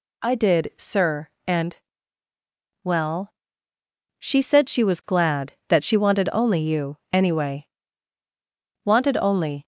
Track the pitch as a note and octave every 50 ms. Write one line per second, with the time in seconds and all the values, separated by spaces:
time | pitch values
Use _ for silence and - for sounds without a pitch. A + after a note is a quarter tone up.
0 | _ _ _ _ - A#3 B3+ A3+ A3 G3 F3 E3 D#3 - _ - - - - G3+
1 | F3+ D#3+ D3+ D3 D3+ _ _ _ _ - F3+ E3+ D#3+ E3+ - _ _ _ _ _
2 | _ _ _ _ _ _ _ _ _ _ _ _ _ _ _ _ _ F3+ F3 E3
3 | D#3 D#3 D#3+ F3 G3+ - _ _ _ _ _ _ _ _ _ _ _ _ _ _
4 | _ _ _ _ - - - C4+ C4 - - C#4+ D4 - - B3 A3+ G3 F3+ -
5 | _ - F#3 F3+ E3+ D#3+ D3 C#3+ C#3 - _ _ _ _ F3+ - - - A3+ G3+
6 | G#3 G3+ G3 G3 F#3 F#3 - A3 A#3+ A#3+ G3 D#3+ D#3 D#3 D#3 D3+ C#3+ C#3 D3 _
7 | _ _ - F#3+ F#3+ F3+ E3 D#3 D3 C#3 C#3 D3 D3 _ _ _ _ _ _ _
8 | _ _ _ _ _ _ _ _ _ _ _ _ _ _ _ _ _ G#3 G#3 A#3
9 | E3+ C#4+ A#3+ - - G3+ G3+ F#3+ E3 D3+ C#3+ C#3+ -